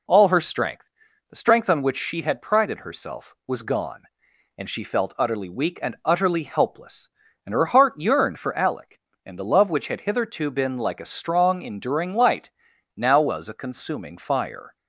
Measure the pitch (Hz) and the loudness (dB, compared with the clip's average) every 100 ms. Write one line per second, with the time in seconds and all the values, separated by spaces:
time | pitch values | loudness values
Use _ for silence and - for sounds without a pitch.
0 | - 190 196 175 - - 92 - _ _ | 6 6 6 4 0 -4 -4 -6 _ _
1 | _ _ _ - - 233 220 156 135 131 | _ _ _ -2 4 4 4 2 2 -2
2 | - 165 147 131 - 214 196 104 - - | -6 -4 -4 -4 0 0 0 -6 -10 -12
3 | 82 64 - _ - 127 117 117 78 - | -10 -12 -14 _ -6 -6 -2 -2 -2 -10
4 | _ _ _ _ _ - 98 - 98 110 | _ _ _ _ _ -12 -8 -8 -2 -2
5 | 95 - 120 107 92 95 160 175 127 - | -2 -2 -2 -2 -6 -4 -4 -4 -10 -4
6 | 151 170 185 170 143 - 127 - - - | 0 2 2 0 -2 0 0 -2 -14 -14
7 | - _ _ _ - 110 160 254 269 - | -16 _ _ _ -4 0 4 6 4 2
8 | 170 277 143 151 139 - 180 - - _ | 0 2 0 -2 -6 0 -2 -2 -14 _
9 | _ _ - 90 98 160 196 156 - 131 | _ _ -14 -8 2 4 4 0 -2 -6
10 | - 214 220 - 151 135 131 127 104 87 | -2 -2 -4 -4 -4 -2 -2 -2 -4 -4
11 | - - - 170 180 185 139 101 123 143 | -8 -8 0 2 2 2 -6 -8 -2 -2
12 | 180 202 240 110 - _ _ _ _ - | -2 2 2 2 -8 _ _ _ _ -2
13 | 120 143 147 80 87 - 127 127 - 143 | 4 4 4 -2 -6 -10 -10 -8 -8 -8
14 | 78 87 - 135 117 50 - _ | -8 -16 -2 -2 -2 -10 -18 _